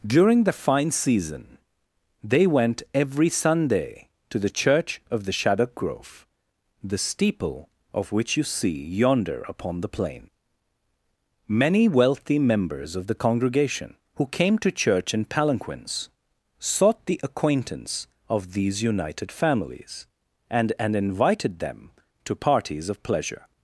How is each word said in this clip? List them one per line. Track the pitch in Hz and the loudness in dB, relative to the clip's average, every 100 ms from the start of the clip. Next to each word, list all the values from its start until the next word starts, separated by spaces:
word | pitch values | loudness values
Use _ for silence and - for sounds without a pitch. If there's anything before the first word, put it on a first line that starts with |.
During | 104 139 202 240 | 4 4 6 6
the | 196 | 2
fine | - - 139 156 | 0 2 2 2
season, | - 143 110 78 69 53 - _ _ _ _ _ _ | 0 2 2 0 -10 -16 -20 _ _ _ _ _ _
they | 107 131 190 | 0 2 4
went | 143 117 117 - | 4 2 0 -4
every | 139 143 139 165 | -2 -2 0 0
Sunday | - 160 165 151 98 65 - - _ _ | 2 0 2 2 0 -2 -12 -20 _ _
to | 110 | -2
the | 98 | -2
church | - 139 147 170 - _ | 0 2 2 0 -12 _
of | 117 | -6
the | 98 | -4
Shaddock | - 110 101 123 | -2 0 2 0
Grove, | - 85 64 - - _ _ _ _ _ _ | -2 -6 -6 -14 -20 _ _ _ _ _ _
the | 98 98 | -6 -4
steeple | - - 208 - 87 65 78 _ _ | -4 0 0 0 -6 -6 -16 _ _
of | - 98 | -6 -2
which | 107 113 | -2 0
you | 151 | -2
see | 143 - 101 73 | -2 0 -2 -2
yonder | 73 95 123 131 85 64 - | -6 2 4 4 0 -6 -10
upon | - 90 87 | -8 -6 -6
the | 98 | -6
plain. | - 87 62 - _ _ _ _ _ _ _ _ _ _ _ - | -4 -4 -6 -20 _ _ _ _ _ _ _ _ _ _ _ -2
Many | 107 143 202 226 | 2 4 4 4
wealthy | 131 123 139 - 147 | 4 4 2 -2 2
members | 131 107 87 71 76 | 4 2 0 -6 -6
of | 92 | -8
the | 95 | -4
congregation, | 110 117 117 127 131 143 - - - _ | 0 0 2 0 0 -2 -4 -10 -18 _
who | - | -6
came | 139 - 180 214 | -6 0 2 4
to | 190 | 0
church | - - 92 - | 0 2 2 0
in | 107 | -4
palanquins, | 107 - 151 123 - 65 - - - _ _ _ _ _ | -2 0 0 0 -4 -12 -10 -10 -10 _ _ _ _ _
sought | - - 202 226 | -6 4 4 2
the | - - | -4 -4
acquaintance | 135 - 151 139 120 67 57 - - _ _ | -6 -2 0 0 -2 -10 -8 -10 -10 _ _
of | 110 92 | -4 -2
these | 95 98 98 | -2 -2 0
united | 113 101 78 - 98 | -2 0 -4 -6 -8
families, | - 160 127 67 62 - - - _ _ _ _ | 0 2 2 -2 -10 -16 -18 -18 _ _ _ _
and | 117 113 - | 0 0 0
and | 107 | 0
invited | 107 98 95 143 214 117 82 | 0 -2 2 2 2 -4 -4
them | 73 53 - _ _ _ | -8 -8 -20 _ _ _
to | - | -8
parties | 107 147 131 - 76 85 | -2 2 2 0 -8 -6
of | 104 | -8
pleasure. | - 90 - - - _ | -4 -4 -4 -12 -20 _